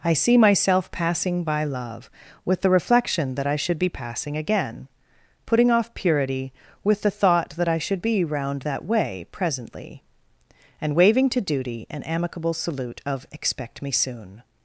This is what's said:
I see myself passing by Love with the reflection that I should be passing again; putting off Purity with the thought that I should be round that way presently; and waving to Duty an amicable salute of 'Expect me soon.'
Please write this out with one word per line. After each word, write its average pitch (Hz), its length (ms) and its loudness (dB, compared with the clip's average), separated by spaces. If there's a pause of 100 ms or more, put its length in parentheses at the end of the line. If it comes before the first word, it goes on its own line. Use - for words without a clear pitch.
I 170 100 2
see 233 240 4
myself 196 540 4
passing 175 520 -2
by 151 200 -2
Love 123 460 -6 (340)
with - 180 0
the 190 100 4
reflection 175 640 2
that 135 100 -2
I 143 100 2
should 160 220 -2
be 175 120 0
passing 127 460 -6
again; 151 520 -2 (560)
putting 240 260 4
off 233 240 0
Purity 135 600 0 (300)
with 208 180 2
the 208 80 2
thought 175 480 2
that 170 100 2
I 165 100 2
should 175 240 -2
be 220 220 0
round 143 400 -2
that 139 240 -4
way 135 480 -2
presently; 131 720 -6 (760)
and 151 140 0
waving 220 340 6
to 254 100 0
Duty 127 500 -4
an 147 120 -8
amicable 165 500 -4
salute 131 540 -6
of 139 260 -4
'Expect - 500 -8
me 139 80 -4
soon.' 113 520 -6 (240)